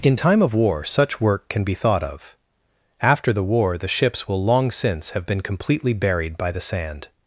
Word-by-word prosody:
In 135 -3 +4
time 185 - +4
of 125 - +2
war 105 -9 0
such 145 -2 +2
work 105 -3 -1
can 105 -3 -3
be 100 - -2
thought 90 - 0
of; - - -12 0.6
after 135 -2 +3
the 100 -2 -2
war 95 -4 0
the 95 - -7
ships 125 0 +1
will 95 -1 -2
long 125 +4 +2
since 85 -6 +1
have 95 -4 -6
been 100 -1 -3
completely 115 +7 -2
buried 90 -6 -2
by 90 -1 -3
the 90 +1 -7
sand. 80 -5 -1
100 Hz, 205 wpm, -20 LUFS, 90-120 Hz, 0.6 s, In